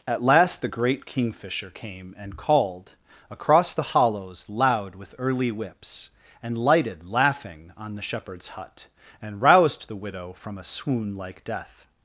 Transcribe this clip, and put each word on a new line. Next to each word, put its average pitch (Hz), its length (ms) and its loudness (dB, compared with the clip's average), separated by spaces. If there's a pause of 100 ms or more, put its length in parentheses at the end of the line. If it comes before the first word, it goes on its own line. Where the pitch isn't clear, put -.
At 120 160 -2
last 156 380 6
the 123 60 -4
great 123 400 -2
kingfisher 107 640 -4
came, 92 480 -14
and 101 200 -12
called 101 560 0 (360)
Across 160 460 4
the 156 80 -2
hollows, 104 680 0
loud 107 480 0
with 95 220 -18
early 127 340 0
whips, - 600 -10 (300)
And 117 160 -4
lighted, 117 520 0
laughing, 101 640 -2
on 107 200 -10
the 104 60 -10
shepherd's 98 480 -8
hut, - 360 -14 (360)
And 104 200 -8
roused 156 480 6
the 110 80 -8
widow 92 380 -8
from 101 240 -10
a 92 60 -14
swoon 110 520 -4
like 95 280 -10
death. - 420 -10 (180)